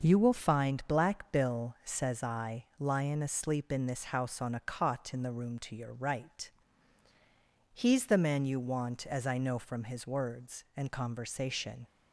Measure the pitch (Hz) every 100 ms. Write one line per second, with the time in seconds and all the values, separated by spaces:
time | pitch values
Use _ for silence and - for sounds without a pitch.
0 | 156 196 233 240 - 143 139 135 - 151
1 | 180 202 - 147 127 120 120 - - -
2 | 131 120 120 113 113 117 - _ 143 139
3 | 143 147 143 - - 151 - 135 127 127
4 | - 131 123 - 123 120 - - 160 120
5 | - 131 123 120 120 117 - 110 117 117
6 | 139 131 151 - - _ _ _ _ _
7 | _ _ _ _ _ _ _ - 240 262
8 | - 196 160 143 135 135 123 127 120 120
9 | - 139 131 127 131 120 - 120 113 123
10 | - 139 123 123 123 - - - 139 -
11 | 120 117 113 - 131 - 107 120 117 _
12 | _